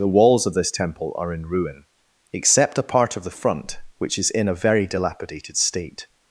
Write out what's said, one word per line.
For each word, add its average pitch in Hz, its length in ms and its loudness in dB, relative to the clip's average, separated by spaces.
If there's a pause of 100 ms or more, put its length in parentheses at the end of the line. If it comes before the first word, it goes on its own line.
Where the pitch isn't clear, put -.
The 101 60 0
walls 107 400 6
of 87 80 -2
this 90 160 0
temple 82 440 -6
are 87 160 -4
in 80 140 -8
ruin, 82 380 -4 (500)
except - 460 2
a - 20 0
part 123 340 2
of 95 80 -8
the 90 60 -6
front - 520 -4 (180)
which - 180 -4
is 95 140 -2
in 107 160 0
a 92 80 0
very 107 320 2
dilapidated 90 720 -6
state. - 500 -4 (220)